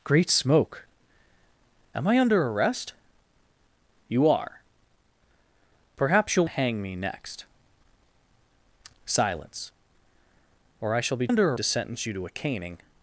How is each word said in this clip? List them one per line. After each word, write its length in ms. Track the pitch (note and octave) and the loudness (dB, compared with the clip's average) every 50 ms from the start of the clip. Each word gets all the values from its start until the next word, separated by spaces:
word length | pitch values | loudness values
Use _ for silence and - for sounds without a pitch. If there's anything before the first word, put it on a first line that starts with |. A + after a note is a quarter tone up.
| _ | _
"Great 260 | - C#3 D#3+ F3+ - | 4 4 4 4 4
smoke! 580 | - - - B2+ D3 D#3+ A2 - - - - _ _ _ _ _ _ _ _ _ _ _ _ _ _ _ _ _ _ _ _ _ _ | 0 0 2 4 4 4 4 2 -6 -20 -20 _ _ _ _ _ _ _ _ _ _ _ _ _ _ _ _ _ _ _ _ _ _
Am 120 | A2 C3 | -4 0
I 120 | F#3+ A#3 B3+ | 2 4 4
under 280 | B3+ A#3+ G#3+ F#3+ D3 | 4 4 4 2 2
arrest?" 460 | A#2+ G#2+ G2+ A#2+ G#3 B3+ - - - - _ _ _ _ _ _ _ _ _ _ _ _ _ _ _ _ _ _ _ _ _ _ | 2 2 2 2 2 0 -4 -10 -14 -16 _ _ _ _ _ _ _ _ _ _ _ _ _ _ _ _ _ _ _ _ _ _
"You 200 | _ A2 B2 D3 | _ 0 2 4
are." 340 | D#3 C#3 - - - - - _ _ _ _ _ _ _ _ _ _ _ _ _ _ _ _ _ _ _ _ _ _ _ _ _ _ _ | 4 4 2 0 -8 -14 -18 _ _ _ _ _ _ _ _ _ _ _ _ _ _ _ _ _ _ _ _ _ _ _ _ _ _ _
"Perhaps 400 | - C#3 C#3 F3 G#3 G#3+ - - | -2 0 2 2 2 2 2 0
you'll 120 | F#3+ E3+ | 0 0
to 40 | |
hang 340 | D#3+ - - C3+ B2 A#2 G#2 | 0 0 -2 -2 -2 -2 -4
me 140 | G2 F#2+ F#2 | -6 -6 -6
next." 500 | F2+ F#2+ F#2+ - - - - - - - _ _ _ _ _ _ _ _ _ _ _ _ _ _ _ _ _ _ _ _ _ _ _ _ _ _ _ _ - _ _ _ | -6 -6 -6 -8 -10 -14 -16 -16 -16 -18 _ _ _ _ _ _ _ _ _ _ _ _ _ _ _ _ _ _ _ _ _ _ _ _ _ _ _ _ -20 _ _ _
"Silence! 680 | - - - A2+ G2+ F2 D#2 - - - - - - _ _ _ _ _ _ _ _ _ _ _ _ _ _ _ _ _ _ _ _ _ _ | -4 -2 0 0 0 -2 -6 -10 -14 -16 -16 -16 -16 _ _ _ _ _ _ _ _ _ _ _ _ _ _ _ _ _ _ _ _ _ _
Or 120 | A2+ G#2+ A2 | -4 -2 -2
I 80 | A#2+ | -2
shall 160 | A#2+ - C#3 | -2 -2 -2
be 100 | A#2+ B2+ | -2 0
under 280 | - B3 A3 G3+ E3 B2+ | 0 2 2 2 2 0
to 80 | - - | -2 -4
sentence 420 | - - B2 G#2+ - A#2+ - - | -2 -2 -4 -4 -6 -8 -8 -8
you 80 | A2+ G2+ | -6 -6
to 120 | F#2+ F2+ | -6 -8
a 40 | E2+ | -8
caning." 480 | _ - - D3+ B2+ G2 F2 F2 F2 - _ _ _ _ | _ -8 -6 -6 -6 -6 -8 -10 -12 -16 _ _ _ _